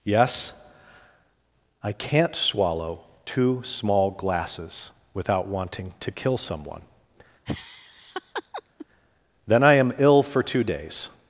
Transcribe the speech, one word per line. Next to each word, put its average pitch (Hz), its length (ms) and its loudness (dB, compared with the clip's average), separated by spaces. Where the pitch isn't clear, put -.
Yes; 110 500 2
I 104 120 -4
can't 156 420 0
swallow 82 640 -2
two 127 380 0
small 101 480 0
glasses 90 800 -6
without 95 340 -2
wanting 92 540 -8
to - 100 -6
kill 131 260 -4
someone. 80 440 -10
Then 117 160 4
I 143 120 8
am 127 240 4
ill 143 240 8
for 131 200 0
two 123 220 0
days." 78 460 -6